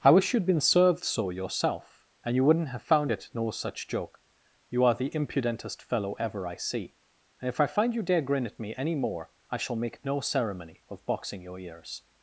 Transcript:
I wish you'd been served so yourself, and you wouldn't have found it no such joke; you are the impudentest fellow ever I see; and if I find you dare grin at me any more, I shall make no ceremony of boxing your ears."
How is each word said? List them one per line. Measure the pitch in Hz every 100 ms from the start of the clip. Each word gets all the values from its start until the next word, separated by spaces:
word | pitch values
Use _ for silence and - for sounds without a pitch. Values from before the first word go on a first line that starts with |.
I | 135
wish | 170 -
you'd | 233 175
been | 170
served | - 180 185 165
so | - - 98
yourself, | 90 92 - 156 90 - _ _ _
and | 120
you | 127
wouldn't | 135 165 151
have | 123
found | - 151 147
it | 107 -
no | 117 113
such | - 107 - -
joke; | 110 87 _ _ _ _ _ _
you | 123
are | 123
the | 117 135
impudentest | 151 147 143 120 117 107 -
fellow | - 117 101 -
ever | 113 101 92
I |
see; | 87 - 120 90 _ _ _ _ _
and | 127
if | -
I | 139
find | - 240
you | 233
dare | 185 175
grin | 135 139 120
at | -
me | 107 113
any | 147
more, | 160 123 87 80 _ _
I | 120
shall | -
make | 117 117 -
no | 139 139
ceremony | - 139 113 92 82 92 _
of | 101
boxing | - 110 - 98
your | 90 92
ears." | 90 85 - - _ _